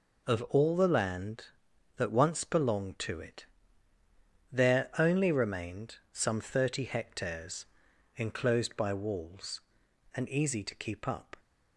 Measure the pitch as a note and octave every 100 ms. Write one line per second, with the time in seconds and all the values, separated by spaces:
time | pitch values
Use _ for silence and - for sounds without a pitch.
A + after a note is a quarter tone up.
0 | _ _ - A2 A#2 C#3 D#3 F3 F#3 C#3
1 | F#2+ F2+ G2+ A2 - _ _ _ _ -
2 | A2+ A2 D3+ D#3+ - E3+ C3 G#2 G2 -
3 | - E2 E2+ - - _ _ _ _ _
4 | _ _ _ _ _ B2+ B2+ B2+ B2 -
5 | E3 F#3 F#3+ C#3+ A2 F#2 F2 F#2 A2+ -
6 | _ - - A2 - C3+ B2+ - B2+ A#2+
7 | - - F#2 E2 E2 - - _ _ _
8 | _ - A2+ - B2+ A#2+ A2+ - G#2 G2
9 | G#2 F#2+ E2 F#2+ - - _ _ _ _
10 | _ - B2+ C3+ D3+ A#2 F#2+ - - G#2
11 | - A2 - - _ _ _